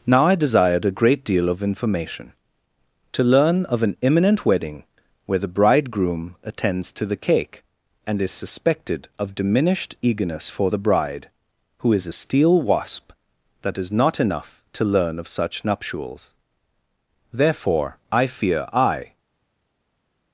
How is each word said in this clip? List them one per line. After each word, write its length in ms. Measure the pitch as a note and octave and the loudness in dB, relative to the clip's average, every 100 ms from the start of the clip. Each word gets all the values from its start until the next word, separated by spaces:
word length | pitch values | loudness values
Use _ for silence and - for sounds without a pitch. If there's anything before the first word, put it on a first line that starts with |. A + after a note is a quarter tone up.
Now 200 | - B2+ | 4 4
I 100 | D#3+ | 4
desired 500 | F#3+ D3 G#2+ F2+ F2 | 2 2 4 4 2
a 300 | G2 F#2 A#2 | 0 2 2
great 80 | C#3 | 2
deal 240 | A2+ F#2 F2 | 0 0 2
of 140 | F2+ | 0
information. 720 | G2+ G2 A2+ F2+ D#2+ - A#1 _ _ _ _ _ _ _ _ | -2 -2 -2 -4 -6 -12 -16 _ _ _ _ _ _ _ _
To 100 | - | 0
learn 420 | B2 C3 D3+ F3+ | 4 4 4 2
of 180 | F3+ A#2+ | 0 0
an 140 | A2 - | 0 0
imminent 440 | B2+ D#3+ F#3+ G#3+ | 2 4 4 2
wedding 400 | A#2 F#2 D#2 D2 - _ _ _ | 2 0 -2 -12 -18 _ _ _
where 140 | - F#2+ | -4 -2
the 80 | F#2 | -2
bridegroom 920 | F#2+ G#2 C#3 C#3 G#2+ F2+ E2+ E2+ F2+ | 4 4 4 2 -2 -2 -2 -8 -10
attends 480 | A2 - G#2 F#2 F2+ | -12 -4 -2 -2 -6
to 120 | - | -6
the 120 | G#2 G2+ | -4 -4
cake, 460 | - D3 D2+ - _ _ _ _ - | 0 0 -2 -16 _ _ _ _ -6
and 120 | G2+ | -4
is 120 | F#2+ | -2
suspected 760 | - G2+ - E3 D#3 - D#2+ - - | -4 -6 -2 -2 -2 -6 -8 -8 -8
of 160 | G#2 | -8
diminished 600 | G2+ G2 A2+ E3 F#3 - - | -4 0 2 0 -2 -6 -4
eagerness 480 | B2 G#2+ F2+ D#2 - | -2 -2 -4 -4 -8
for 220 | - G2 | -2 -2
the 100 | G2+ | 0
bride, 500 | G#2 F2+ D2 C#2+ - _ _ _ _ _ | 0 0 0 -8 -14 _ _ _ _ _
who 140 | A#2+ | 0
is 140 | G#2 F2 | 0 0
a 60 | |
steel 500 | - - C3+ D#3+ F3+ | -6 -2 2 4 2
wasp 500 | A2+ E2+ - - _ _ _ _ _ _ | 2 -2 -2 -12 _ _ _ _ _ _
that 160 | G2+ F#2+ | -6 -6
is 120 | F#2 | -4
not 300 | G#2+ C#3+ - | 0 0 0
enough 400 | A2+ D#2 - _ _ | -2 -2 -8 _ _
to 120 | - | -4
learn 340 | G#2 G2 E2+ E2 | 0 2 0 -4
of 80 | E2+ | -6
such 380 | - E2+ - | -4 -4 -4
nuptials. 720 | G#2+ G2+ - D#2+ C2 C2 - _ _ _ _ _ _ _ _ _ _ | -4 -4 -6 -8 -10 -14 -20 _ _ _ _ _ _ _ _ _ _
Therefore 640 | A#2 D3+ D3+ - D#2+ C#2+ - _ | 0 0 2 0 0 -2 -10 _
I 160 | A2+ C3 | 0 0
fear 400 | - G2 D#2+ C2 | -2 -2 0 -2
I 420 | A#2+ B2 D2 - _ _ _ _ _ _ _ _ _ _ _ _ | 0 0 -2 -10 _ _ _ _ _ _ _ _ _ _ _ _